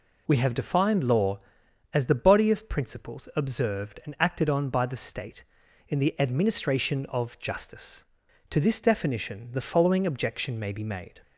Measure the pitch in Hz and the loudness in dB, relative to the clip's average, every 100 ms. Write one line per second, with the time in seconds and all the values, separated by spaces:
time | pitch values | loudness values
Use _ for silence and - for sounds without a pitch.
0 | _ _ - 139 131 120 - 175 202 208 | _ _ 0 2 2 0 0 2 2 2
1 | 127 117 98 101 _ _ _ _ _ 151 | 4 4 2 -2 _ _ _ _ _ -2
2 | 127 131 185 208 214 214 - - 131 - | 2 4 6 6 6 0 -2 -4 -4 -8
3 | - 123 - - 135 123 117 98 107 - | -10 -14 -6 -4 -2 -2 -2 -2 -6 -10
4 | - 147 170 - 151 143 139 127 123 131 | -14 -2 -2 0 0 0 0 -2 -2 -4
5 | - - - - - _ _ _ _ 143 | -6 -8 -12 -16 -20 _ _ _ _ 0
6 | 143 - 139 127 214 - - 135 - 139 | 0 0 0 2 0 0 0 0 0 -4
7 | 135 127 117 - - - - - - - | -2 -4 -4 -6 -6 -6 -8 -10 -10 -10
8 | _ _ _ _ _ 156 170 - 233 214 | _ _ _ _ _ 2 2 2 2 2
9 | 147 120 - 101 120 127 - 170 175 185 | 0 -2 -4 -10 -8 -8 0 2 4 4
10 | 190 131 117 - - 113 101 101 107 95 | 0 -2 -4 -4 -4 -4 -4 -4 -6 -6
11 | 87 - - | -10 -18 -20